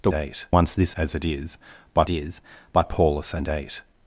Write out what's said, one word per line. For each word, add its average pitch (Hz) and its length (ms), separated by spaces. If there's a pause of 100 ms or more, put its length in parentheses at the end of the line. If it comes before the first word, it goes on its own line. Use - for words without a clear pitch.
But 95 100
eight 76 400
once 87 220
this 92 220
as 80 180
it 78 100
is 76 340 (360)
by 80 140
is 80 320 (320)
by - 100
Paulus 73 520
and 73 140
eight. 73 340 (240)